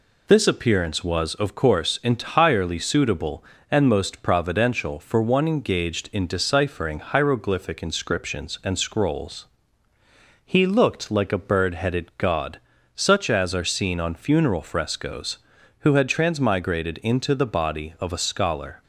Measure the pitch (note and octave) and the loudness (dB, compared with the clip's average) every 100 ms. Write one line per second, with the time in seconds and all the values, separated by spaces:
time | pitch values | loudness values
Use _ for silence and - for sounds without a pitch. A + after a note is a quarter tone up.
0 | _ _ - G#3+ G3+ D3 B2 G2 E2+ D#2 | _ _ 4 6 6 0 2 2 0 -4
1 | F2 E2 D#2+ - G2+ - C3 F2+ D#2 - | -2 0 -2 -2 -4 2 4 4 0 -2
2 | A#2+ A#2+ - - E3 A2 F2+ E2+ - D3 | -2 -2 0 4 4 4 0 -4 0 2
3 | C3 E2+ D#2 C#2+ - - _ D3 C#3 G2+ | 2 0 -2 -6 -14 -20 _ 4 6 4
4 | F#2 - - F2+ E2+ F2 A#2+ A#2 D#2 D2 | 2 -4 0 2 2 0 0 0 -6 -10
5 | - A2+ A2 C3 D#3+ D#3 A2 F2+ E2+ E2 | -2 0 2 2 2 -2 -2 -2 -2 -6
6 | - G#2 F2 F#2 - C#3 C#3+ - D#2+ D2+ | -6 -4 -2 -2 0 2 0 -4 -6 -6
7 | - C#3 D3 B2+ - F#2 - E2 E2+ - | -2 0 2 0 0 -2 -4 -8 -6 -8
8 | - E2+ - D2 D#2 - G2 F#2+ - A2 | -2 -4 -4 -10 -10 -8 -4 -4 -2 0
9 | F#2 C#2+ C#2+ - - _ _ _ _ _ | -2 -2 -8 -14 -20 _ _ _ _ _
10 | _ _ _ _ _ F#3 F#3 G#3 E3+ - | _ _ _ _ _ 2 4 4 2 2
11 | - G#2 G2+ G2+ - G2 F#2 E2+ F#2 F2 | -2 -2 0 -4 0 2 2 -2 -4 -4
12 | E2 - F#2+ D#2+ C#2 - _ _ _ - | -6 -4 -2 0 -4 -12 _ _ _ -4
13 | - G3 - G#2+ F#2 F2+ E2+ - G2 F2 | 2 2 2 0 0 -2 -4 -4 -2 -2
14 | E2+ D#2+ - D#3 D3+ F2 - F2 D2+ - | -4 -6 2 2 4 0 -2 -6 -4 -8
15 | C#2 - - - _ _ _ _ D3+ C#3+ | -10 -10 -10 -12 _ _ _ _ 2 2
16 | C3 - E3 D3+ B2 F#2+ F2+ E2 E2 D#2+ | 2 0 -2 0 0 0 0 -2 -4 -4
17 | A2 B2+ C3+ C3+ C3 F2 D#2 D2+ D#2 - | -2 -2 0 -2 0 0 -2 -4 -10 -8
18 | F2+ F2 - - F#2 D2+ C#2 - | -6 -4 -6 -2 -2 -2 -8 -14